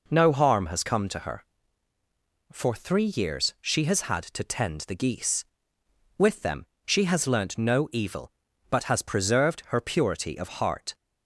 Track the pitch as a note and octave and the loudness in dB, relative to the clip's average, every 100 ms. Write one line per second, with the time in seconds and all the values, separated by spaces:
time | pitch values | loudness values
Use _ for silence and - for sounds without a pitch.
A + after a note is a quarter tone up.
0 | _ D#3 E3 C#3 D3 G#2+ E2+ F2 - A2+ | _ 4 6 6 4 4 0 -4 -2 -2
1 | G2 E2+ - A#1 _ _ _ _ _ _ | -2 -4 -8 -10 _ _ _ _ _ _
2 | _ _ _ _ _ - C3 A2+ - F#3+ | _ _ _ _ _ -4 -2 -2 -2 0
3 | G#3+ F3+ F2 C#2 - - - - D3+ G3 | 0 0 -2 -2 -4 -4 -2 0 2 0
4 | - F2 - - - - G#2 D#2 - F#2 | 0 -4 -4 -10 -6 -2 -2 -2 -8 -2
5 | C3 G#2+ - - - _ _ _ _ _ | -2 -2 -4 -4 -6 _ _ _ _ _
6 | _ - G#3 - F2 D2 - _ - - | _ 2 2 2 -6 -6 -10 _ -2 0
7 | F#3+ F3+ C3 A#2+ F#2+ - A2+ B2+ D3+ A#2 | 2 2 2 0 0 -2 2 2 2 -2
8 | G2+ - A#2+ _ _ _ _ B2+ - A#2 | -4 -6 -12 _ _ _ _ -2 0 -2
9 | - G2+ F#2+ A#2+ D3+ - - A#2+ - - | 0 -2 2 4 2 -2 -4 -4 0 0
10 | A2+ E2 - - F#2 - G#2 - - - | 0 0 -6 -6 -10 -4 -2 -2 -10 -16
11 | _ _ | _ _